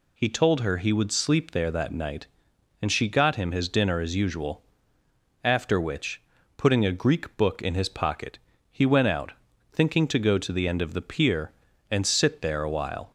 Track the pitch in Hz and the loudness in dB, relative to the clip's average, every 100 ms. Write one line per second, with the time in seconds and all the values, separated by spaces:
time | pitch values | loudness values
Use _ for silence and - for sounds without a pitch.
0 | _ _ 117 - 160 151 113 90 107 107 | _ _ -4 2 2 4 0 0 0 0
1 | 104 - - 160 160 - 82 80 76 78 | 0 -2 0 0 0 -2 -2 -2 -4 -4
2 | 76 76 - _ _ _ _ _ 107 - | -6 -8 -14 _ _ _ _ _ -2 0
3 | 110 135 151 110 87 90 87 110 101 85 | 0 2 0 0 -2 -2 0 0 2 0
4 | 82 95 98 82 73 - _ _ _ _ | -2 -2 -2 -2 -6 -8 _ _ _ _
5 | _ _ _ _ 123 123 - 95 82 71 | _ _ _ _ 0 0 0 0 0 -6
6 | - - _ _ _ - 139 127 101 90 | -8 -12 _ _ _ 0 4 4 4 2
7 | 120 165 - - 101 - 92 87 92 - | 2 2 -2 0 0 0 -4 -2 -2 -2
8 | 80 76 - - _ _ _ - 135 139 | -4 -4 -12 -16 _ _ _ 0 4 4
9 | 120 76 57 - _ _ _ - 160 165 | 2 0 -6 -16 _ _ _ 0 2 2
10 | 156 131 107 98 - 92 90 87 82 90 | 0 2 2 2 0 -2 0 -2 -2 -6
11 | - - 147 82 78 _ _ _ _ 101 | -8 0 2 0 -6 _ _ _ _ -2
12 | 98 - 151 - 80 76 76 78 71 - | 0 2 0 0 -4 -2 -2 -4 -4 -8
13 | - | -10